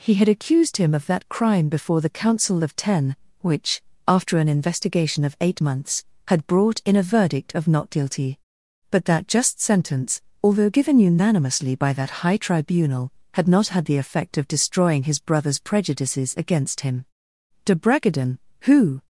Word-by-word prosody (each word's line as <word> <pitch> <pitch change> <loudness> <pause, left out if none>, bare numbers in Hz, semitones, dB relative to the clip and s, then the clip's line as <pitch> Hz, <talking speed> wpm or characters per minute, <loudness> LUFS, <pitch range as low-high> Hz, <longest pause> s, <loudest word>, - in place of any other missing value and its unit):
He 220 - +3
had 215 +2 +4
accused 315 +10 +3
him 165 -6 +2
of 150 -1 -4
that 180 -1 -3
crime 205 -9 +1
before 160 +2 -1
the 160 - -1
Council 210 -2 0
of 155 0 -4
Ten, 155 -10 -1 0.3
which, 160 -7 -1 0.2
after 180 -2 +2
an 155 -1 +2
investigation 165 0 -1
of 145 0 -3
eight 175 +1 -1
months, 140 -3 -2 0.2
had 170 -6 +1
brought 205 +5 +2
in 200 0 +3
a 200 - +4
verdict 175 -8 0
of 170 0 -4
not 155 0 +1
guilty: 140 -4 -4 0.5
but 195 -4 +1
that 170 +1 +1
just 235 +3 +2
sentence, 160 - 0 0.2
although 205 0 +3
given 280 -1 +4
unanimously 170 - +2
by 140 +1 0
that 135 +6 -6
high 175 +4 +2
tribunal, 160 -9 -1 0.2
had 185 -1 0
not 195 +2 +3
had 175 -4 0
the 145 -2 +1
effect 135 +3 -5
of 145 -3 -2
destroying 155 0 +1
his 150 0 -1
brother's 150 -3 -1
prejudices 140 -9 -2
against 165 -4 -2
him. 130 -2 -5 0.6
de 200 - +3
Bragadin, 165 - 0 0.2
who 235 - +4
170 Hz, 165 wpm, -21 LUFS, 145-200 Hz, 0.6 s, had